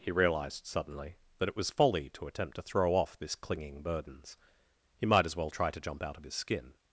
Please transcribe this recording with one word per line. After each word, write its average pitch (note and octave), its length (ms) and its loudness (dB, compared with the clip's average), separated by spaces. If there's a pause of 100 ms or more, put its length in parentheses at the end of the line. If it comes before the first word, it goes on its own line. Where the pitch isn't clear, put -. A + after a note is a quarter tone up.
He - 80 -4
realized E2+ 560 2
suddenly D2 520 -6 (200)
that F#2 100 0
it - 80 -6
was G2 140 -2
folly F2 400 2
to - 160 -12
attempt D2+ 320 -6
to - 60 -8
throw F2+ 340 2
off F2 240 2
this - 160 -6
clinging D2 480 -6
burdens. D2+ 540 -6 (600)
He - 80 -2
might G2+ 200 8
as D#2+ 100 -4
well D#2+ 140 -2
try E2 220 0
to D#2 100 -12
jump D2 200 -6
out D2 140 -6
of - 80 -16
his - 120 -12
skin. C2 400 -6 (180)